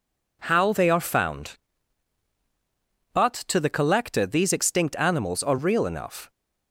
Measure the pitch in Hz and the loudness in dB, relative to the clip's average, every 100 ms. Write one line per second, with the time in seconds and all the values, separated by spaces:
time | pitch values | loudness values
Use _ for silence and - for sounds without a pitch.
0 | _ _ _ _ - 170 202 202 175 170 | _ _ _ _ 0 2 4 4 4 2
1 | - 131 85 71 73 - _ _ _ _ | 2 0 0 -4 -12 -18 _ _ _ _
2 | _ _ _ _ _ _ _ _ _ _ | _ _ _ _ _ _ _ _ _ _
3 | _ - 240 - - - 147 - 147 208 | _ 0 0 -2 -2 0 0 0 2 0
4 | - - 95 135 190 170 - - 160 - | 0 -2 0 0 0 0 0 0 -2 -2
5 | 160 165 92 90 123 131 160 220 104 80 | 0 0 -2 -4 -2 0 0 0 -2 -4
6 | 57 - - _ _ _ _ | -8 -14 -18 _ _ _ _